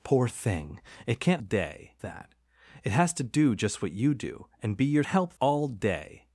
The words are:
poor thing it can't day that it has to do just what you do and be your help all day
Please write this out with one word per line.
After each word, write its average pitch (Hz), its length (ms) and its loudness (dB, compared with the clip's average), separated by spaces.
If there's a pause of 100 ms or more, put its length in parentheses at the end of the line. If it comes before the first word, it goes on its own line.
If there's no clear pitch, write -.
poor 123 240 4
thing 85 540 -4 (260)
it 120 120 0
can't 175 220 2
day 95 640 -4
that - 360 -14 (480)
it - 80 -2
has 170 240 2
to - 80 -4
do 131 320 4
just 101 260 -2
what 92 100 -2
you 120 220 0
do - 340 -8 (140)
and 107 160 -2
be 131 80 2
your 147 220 4
help 185 320 0
all 147 280 2
day 95 560 -4 (100)